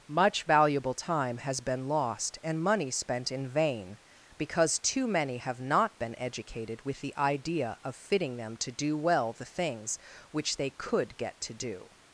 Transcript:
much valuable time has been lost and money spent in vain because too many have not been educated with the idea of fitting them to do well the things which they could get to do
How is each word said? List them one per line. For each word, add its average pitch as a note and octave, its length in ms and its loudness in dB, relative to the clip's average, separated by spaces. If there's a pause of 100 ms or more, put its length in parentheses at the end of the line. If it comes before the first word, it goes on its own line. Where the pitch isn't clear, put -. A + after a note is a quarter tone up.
much F3 360 4
valuable D3 500 6
time C3+ 440 0
has C3+ 240 -4
been C3 260 -2
lost C3+ 560 0
and D#3+ 180 -2
money F3+ 300 2
spent B2 400 -2
in C3 160 -4
vain B2 520 0 (380)
because - 420 2
too - 280 0
many D3 300 2
have B2 240 -6
not D#3 400 2
been A#2 180 -4
educated A2+ 680 -6
with C3+ 180 -4
the C#3+ 140 -6
idea C#3+ 680 0
of C3 120 -8
fitting D#3+ 420 0
them A2+ 180 -6
to C3 160 -6
do D3 240 0
well D3 380 2
the B2+ 120 -10
things A#2+ 520 -4 (340)
which - 240 -2
they C#3 140 -2
could - 480 -2
get G#2+ 240 -6
to - 120 -8
do A2 360 -8 (240)